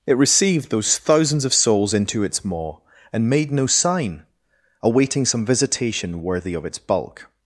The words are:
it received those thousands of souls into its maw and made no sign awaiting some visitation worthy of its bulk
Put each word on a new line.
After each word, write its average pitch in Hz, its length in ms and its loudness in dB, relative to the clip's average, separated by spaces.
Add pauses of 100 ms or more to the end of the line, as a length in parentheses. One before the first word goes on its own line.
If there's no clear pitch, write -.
it 131 120 2
received 151 520 2
those 110 280 0
thousands 151 480 2
of 131 80 0
souls 104 400 2
into 104 300 0
its - 200 -4
maw 82 340 -8 (360)
and 113 160 0
made 147 220 0
no 139 160 0
sign 143 560 -2 (600)
awaiting 135 420 2
some 113 200 -2
visitation 113 800 -2
worthy 90 300 -4
of 78 120 -6
its 82 140 -10
bulk - 520 -6 (140)